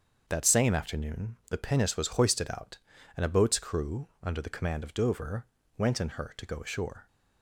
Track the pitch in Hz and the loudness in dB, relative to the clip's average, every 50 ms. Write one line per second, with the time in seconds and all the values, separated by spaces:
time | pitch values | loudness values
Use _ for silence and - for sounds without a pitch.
0 | _ _ _ _ _ _ 85 80 - - - 120 127 123 92 80 - - - 78 | _ _ _ _ _ _ -4 2 4 4 6 6 6 6 4 2 0 -2 -4 -4
1 | 76 76 78 85 98 113 117 _ _ - - - - - 143 139 104 90 - - | -2 -4 -4 -4 -6 -8 -8 _ _ -6 -6 -6 0 0 2 4 4 2 2 -2
2 | 80 - - - 123 107 - - 85 - - - - _ - - _ _ - - | -4 -2 2 2 4 4 2 -2 -2 -6 -6 -8 -8 _ -18 -20 _ _ -20 -20
3 | - - - - 87 85 87 95 104 117 - - - - - 82 73 71 85 127 | -20 -12 -4 -2 -2 4 6 6 6 6 4 -2 -2 -2 -2 -2 -2 -2 -4 -6
4 | 143 _ _ _ - 90 82 80 76 - - - - 85 80 76 76 76 - - | -6 _ _ _ -4 -4 -2 -2 -4 -6 -6 -2 -2 -2 -2 -2 -4 -4 -2 0
5 | 113 123 101 - 76 73 98 117 - _ _ _ _ _ _ - 104 120 127 - | 2 2 2 0 -4 -6 -6 -6 -8 _ _ _ _ _ _ 0 0 0 2 0
6 | 87 80 - - 73 - - - - - 78 73 - - - - 90 - - - | -2 -4 -2 -6 -8 -8 -10 -16 -10 -8 -8 -8 -6 -6 -4 -4 -4 -4 -6 -12
7 | - _ _ _ _ _ _ _ | -20 _ _ _ _ _ _ _